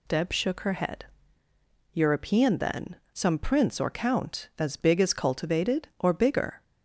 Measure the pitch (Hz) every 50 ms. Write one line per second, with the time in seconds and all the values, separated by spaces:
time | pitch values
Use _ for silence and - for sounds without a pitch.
0 | _ _ 160 156 175 - - - - 190 185 - - 202 190 - - - - -
1 | - - - _ _ _ _ _ _ _ _ _ _ _ _ _ _ _ _ 165
2 | 156 151 147 139 - - 202 226 262 262 185 - - - - - - - 175 -
3 | _ _ _ - - 185 160 151 - - 269 294 254 120 - - 135 - _ -
4 | - 240 262 190 - - - - - - _ - 160 143 - - - 160 170 170
5 | 190 175 - - - 135 131 - - 156 165 160 180 233 262 320 - _ _ _
6 | - 180 170 - 226 269 285 - - - - - _ _ _ _